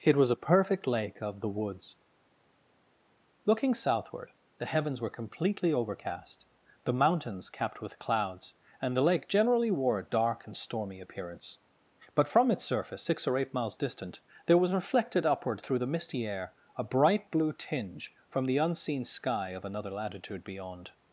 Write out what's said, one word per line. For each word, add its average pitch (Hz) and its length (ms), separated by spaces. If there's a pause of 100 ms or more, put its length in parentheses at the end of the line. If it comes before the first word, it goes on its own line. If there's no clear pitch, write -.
It 147 140
was 131 140
a - 180
perfect 185 400
lake 110 340
of 101 200
the 110 80
woods. 101 480 (1500)
Looking 233 280
southward, - 580 (260)
the 120 80
heavens 147 340
were 110 100
completely 170 640
overcast, 101 760 (360)
the 131 80
mountains 127 580
capped - 300
with - 180
clouds, 101 580 (260)
and 127 120
the 127 80
lake 160 280
generally 233 420
wore 127 280
a - 100
dark 117 360
and 104 80
stormy 98 460
appearance, 90 600 (540)
but 147 140
from 254 240
its - 160
surface - 380
six - 260
or 131 80
eight 135 160
miles 117 240
distant - 460 (240)
there 170 100
was 180 160
reflected 190 540
upward 135 340
through 123 200
the 123 60
misty 139 400
air 95 280 (240)
a 123 60
bright 147 460
blue 156 220
tinge 135 640 (160)
from 131 160
the 131 120
unseen 156 460
sky 107 460
of 92 160
another 101 260
latitude 98 500
beyond. 92 500 (200)